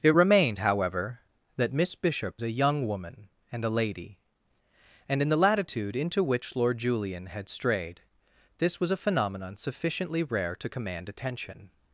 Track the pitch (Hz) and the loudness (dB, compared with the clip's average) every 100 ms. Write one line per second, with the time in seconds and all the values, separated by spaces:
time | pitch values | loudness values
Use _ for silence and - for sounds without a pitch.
0 | 156 156 185 202 139 98 101 101 90 90 | 8 6 8 6 6 2 2 4 2 0
1 | 101 120 _ _ _ - 117 135 175 - | -4 -8 _ _ _ -2 0 0 -2 0
2 | 170 - 98 - 117 117 139 147 117 101 | -2 -2 -6 -6 -6 0 2 2 -2 -4
3 | 85 - 101 _ _ 120 113 113 113 90 | -6 -14 -20 _ _ -4 -2 0 -2 -4
4 | 101 101 _ _ _ _ _ _ - - | -12 -16 _ _ _ _ _ _ -20 -20
5 | - 139 147 156 190 214 185 - 101 120 | -2 0 2 4 4 4 -2 -4 -2 -2
6 | 170 202 165 123 - 127 120 120 120 117 | -2 0 2 0 -2 0 0 2 0 0
7 | 101 87 95 101 98 - 127 104 85 87 | -2 -6 -8 -10 -8 -2 0 0 -4 -12
8 | _ _ _ _ _ _ 170 - 170 185 | _ _ _ _ _ _ 0 2 0 0
9 | 214 170 104 95 95 101 - - 165 - | 2 2 0 -2 -8 -4 -6 -2 -4 -2
10 | 185 165 160 110 87 90 117 131 104 87 | -2 -2 0 0 -2 -4 -6 -6 -6 -6
11 | 90 - 131 123 - 120 101 _ _ | -8 -6 -6 -6 -12 -14 -20 _ _